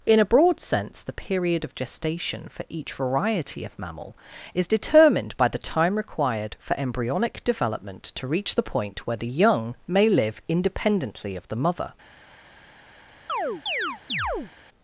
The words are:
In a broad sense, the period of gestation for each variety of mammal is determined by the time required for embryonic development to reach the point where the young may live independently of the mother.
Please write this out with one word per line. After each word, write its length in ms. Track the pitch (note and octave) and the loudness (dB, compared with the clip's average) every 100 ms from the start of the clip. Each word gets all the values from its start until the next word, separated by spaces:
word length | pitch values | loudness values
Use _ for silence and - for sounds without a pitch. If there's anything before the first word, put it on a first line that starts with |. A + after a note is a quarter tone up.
In 160 | - A3 | 4 4
a 60 | |
broad 340 | G#3 B3 F4 - | 6 6 6 4
sense, 440 | - - G3+ - | 0 -2 -2 -6
the 100 | - | -8
period 500 | - - F#3+ F3 E3+ | -10 -4 -2 0 0
of 120 | D#3+ | -4
gestation 720 | - B2+ - D#3+ E3+ - - D#3 | -6 -2 -2 -2 -4 -6 -6 -10
for 160 | - - | -12 -8
each 220 | E3 - | -8 -10
variety 720 | - C3 C3+ G3+ G#3 C#3+ - | -4 0 0 0 0 -2 -6
of 140 | G2+ - | -10 -8
mammal 400 | G2+ D#3+ - - - - - | -10 -10 -14 -16 -20 -18 -6
is 120 | - F3+ | -4 0
determined 680 | A3 - D#4 D#4+ E3 G#2+ - | 0 6 8 8 6 -2 2
by 120 | B2 | 2
the 100 | - | 2
time 380 | - D#3+ E3+ G#3 | -2 2 2 0
required 600 | - - C#3 A2 G#2+ - | -4 -2 0 0 -4 -10
for 200 | - C#3 | -6 -2
embryonic 640 | C3 B2 A#2 D#3+ A#3 - | -2 -2 -2 0 -2 -2
development 600 | - A#3 A#2 G#2+ G2+ F#2+ | -4 0 0 -2 -8 -10
to 240 | - - B2+ | -8 -6 -2
reach 260 | E3 G3+ | 0 2
the 80 | - | 0
point 440 | - B2+ G#2 - - | 0 -4 -4 -6 -6
where 120 | A2+ | -4
the 100 | A#2 | -4
young 480 | C3+ G#3+ D3 A2+ - - | 2 4 4 -2 -10 -2
may 220 | F#3 A3 | 2 4
live 320 | F3 A2 - - | 4 2 -4 -2
independently 880 | E3 F3+ - G#3 G#3 B2 - G2+ F#2 | 0 0 0 0 0 -2 -8 -8 -8
of 100 | - | -6
the 60 | A2+ | -2
mother. 360 | D#3 F3+ - - - - - - - - - - - - - - - A5 D#5 F4+ F5+ E5 - A#5+ - - - A#4+ G#3 - - _ | -2 -2 -8 -10 -20 -20 -20 -20 -20 -20 -20 -20 -20 -20 -20 -20 -8 -4 -4 -4 -4 -4 -4 -6 -6 -4 -2 -4 -6 -16 -20 _